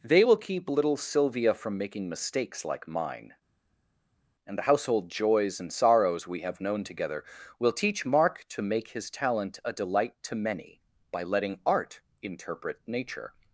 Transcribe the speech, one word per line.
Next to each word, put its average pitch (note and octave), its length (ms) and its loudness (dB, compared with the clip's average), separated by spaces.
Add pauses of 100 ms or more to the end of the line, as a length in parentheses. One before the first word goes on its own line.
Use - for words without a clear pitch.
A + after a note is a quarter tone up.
They D#3+ 200 6
will A3+ 160 8
keep F#3 320 -6
little D3 260 2
Sylvia B2 580 2
from G#2 220 -4
making G2 320 -6
mistakes - 560 -6
like C#2+ 240 -6
mine, C#2 460 -6 (1120)
and G2 140 -6
the - 100 0
household A2+ 420 2
joys G#2 520 2
and E2+ 120 -8
sorrows G#2+ 540 4
we F2+ 140 -6
have F2+ 200 -6
known G2+ 220 -2
together, D#2+ 420 -6 (360)
will A#2 120 4
teach G#3 320 -2
Mark D3 440 2
to - 140 -6
make G#2+ 260 -2
his - 200 -8
talent A2 560 -4
a A#2+ 80 -6
delight G2+ 520 -2
to - 100 -8
many, G#2+ 460 -6 (320)
by F2 100 -6
letting G2 420 -2
art - 360 0 (220)
interpret E2+ 680 -8
nature." A2+ 460 -8 (200)